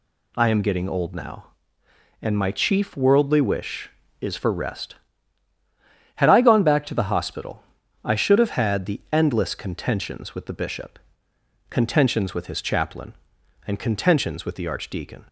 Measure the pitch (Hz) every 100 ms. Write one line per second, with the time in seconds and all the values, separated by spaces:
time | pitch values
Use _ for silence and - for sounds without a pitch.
0 | _ _ _ - 117 107 101 90 90 87
1 | 85 87 - - - _ _ _ _ _
2 | _ _ 110 104 98 - - 196 202 -
3 | 131 139 139 151 113 78 - - - _
4 | _ _ 104 - 120 90 67 - - -
5 | _ _ _ _ _ _ _ _ _ _
6 | _ - 143 202 240 220 156 147 147 123
7 | 98 95 - - - - _ _ _ _
8 | - 110 - 202 233 - 107 101 98 98
9 | _ 156 160 113 95 - 98 85 - 104
10 | - 65 - - - 95 85 - - -
11 | _ _ _ _ _ _ _ - 117 156
12 | 131 113 95 87 - - - 95 80 -
13 | - - _ _ _ _ - 101 117 107
14 | 180 160 - 76 - - 85 71 - 90
15 | 73 - -